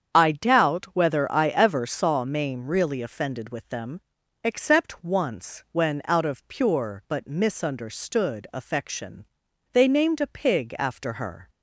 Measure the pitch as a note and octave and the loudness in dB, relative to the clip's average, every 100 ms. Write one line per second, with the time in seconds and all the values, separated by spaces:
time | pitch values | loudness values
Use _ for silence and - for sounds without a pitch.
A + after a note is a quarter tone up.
0 | _ D#3+ D#3+ D3 A#3 B3+ D#3+ E3+ - F3+ | _ 4 4 2 4 6 6 2 -4 2
1 | E3+ D3 C#3+ D3+ D#3 C#3 G#3+ D3 A#2+ - | 2 2 0 2 2 4 2 2 -4 0
2 | F3 C#3+ B2 D3+ C#3+ B2+ B2+ F#3 E3 C3+ | 0 2 0 -2 -4 -6 -2 0 0 -2
3 | A#2 - C#3+ A#2+ A2+ A2+ _ A#2+ A#2 E3+ | -8 -6 -4 -4 -8 -10 _ -8 -8 -12
4 | _ _ _ _ - - - D4+ - - | _ _ _ _ -6 -4 2 2 2 -14
5 | E3+ F#3+ D3 G2 - - _ E3 D#3+ C#3+ | -2 -2 -2 -6 -14 -18 _ 0 0 0
6 | - E3+ D#3 C3 _ - B3 D#3 A2 G2 | 0 0 0 -6 _ -2 2 2 -2 -8
7 | _ D#3 - D3+ G#3+ - D#3+ C3 A#2 - | _ -6 -4 -2 -2 0 -4 -4 -8 -10
8 | - A#3 F3+ A2 - B2+ - D3+ - - | -4 -2 -2 -4 -10 -12 -4 -6 -4 -10
9 | F#2+ - - _ _ _ _ B3 C4 C#4+ | -10 -14 -20 _ _ _ _ 4 4 4
10 | D#4+ D#4+ C#4+ - C#4 F3+ A#2 - C3+ - | 2 0 -4 -2 0 0 -2 -4 -6 -4
11 | B2 A#2 G#2+ F2 - _ | -8 -6 -8 -8 -20 _